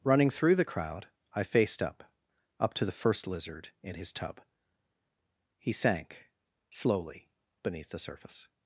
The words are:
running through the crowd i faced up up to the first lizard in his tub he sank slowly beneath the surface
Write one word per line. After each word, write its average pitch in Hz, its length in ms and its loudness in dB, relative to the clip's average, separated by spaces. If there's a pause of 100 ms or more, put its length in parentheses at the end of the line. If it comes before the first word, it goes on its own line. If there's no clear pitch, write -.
running 135 280 6
through 165 240 4
the 180 100 2
crowd 80 420 -8 (280)
i 104 80 0
faced - 400 4
up 76 200 -6 (560)
up 110 160 2
to - 100 0
the 95 60 -2
first - 340 0
lizard 82 440 -8 (120)
in 92 140 -10
his 87 160 -6
tub - 280 -8 (1200)
he - 140 -4
sank - 580 -2 (400)
slowly 87 600 -2 (340)
beneath 85 260 -6
the 82 100 -8
surface - 480 -10 (180)